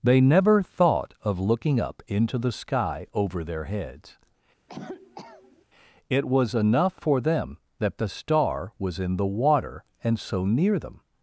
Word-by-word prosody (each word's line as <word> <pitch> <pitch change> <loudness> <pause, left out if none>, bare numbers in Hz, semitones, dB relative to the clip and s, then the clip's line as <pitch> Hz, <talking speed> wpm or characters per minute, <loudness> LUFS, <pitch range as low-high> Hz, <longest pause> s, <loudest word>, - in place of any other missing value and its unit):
They 125 +2 +6
never 190 +10 +6
thought 175 -1 +1
of 100 -4 -2
looking 115 +7 +1
up - - -5
into 115 +5 0
the 125 +1 -1
sky - - -3
over 95 -4 -2
their 80 -1 -7
heads. 100 -2 -9 1.9
It 135 +2 +1
was 130 -2 +1
enough 120 - +3
for 145 -6 +2
them 160 +3 -2 0.2
that - - -2
the 110 - -2
star 135 - -1
was 95 -2 -5
in 90 0 -2
the 100 - 0
water 135 +9 +1 0.2
and 115 -2 0
so 95 -2 -4
near 165 - +2
them. - - -13
115 Hz, 150 wpm, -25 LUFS, 100-145 Hz, 1.9 s, They